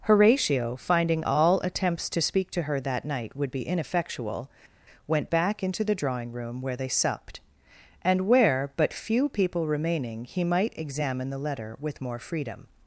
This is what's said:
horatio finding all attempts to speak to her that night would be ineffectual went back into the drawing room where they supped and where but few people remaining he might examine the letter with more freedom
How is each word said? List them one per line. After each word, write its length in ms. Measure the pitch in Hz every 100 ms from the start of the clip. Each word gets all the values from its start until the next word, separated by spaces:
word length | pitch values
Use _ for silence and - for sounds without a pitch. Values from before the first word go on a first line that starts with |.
horatio 680 | - 208 208 269 - 135 117 127
finding 460 | - 170 170 160
all 360 | - 143 165 190
attempts 480 | 180 - 185 170 -
to 100 | 170
speak 320 | - 190 185
to 100 | 180
her 180 | 147 139
that 240 | 135 127
night 300 | 143 135 113
would 160 | 139 139
be 160 | 135 -
ineffectual 840 | 175 147 180 165 - 110 90 139 _ - _ - - -
went 240 | 151 131
back 320 | 165 180 214
into 220 | 185 185
the 100 | 208
drawing 380 | 196 139 123 120
room 280 | 120 120 123
where 160 | 131 127
they 120 | 131
supped 520 | - 151 110 - - _ _ _ - - _
and 240 | 185 185 190
where 460 | 254 190 131 139 -
but 160 | 151
few 360 | - - 226 277
people 400 | - 180 175 156
remaining 560 | 147 160 165 120 113
he 180 | 123 185
might 320 | 175 175 220 -
examine 540 | 151 135 143 127 131
the 80 | 135
letter 380 | 147 135 110 113
with 220 | 151 -
more 160 | 127 120
freedom 500 | - 165 123 101 - -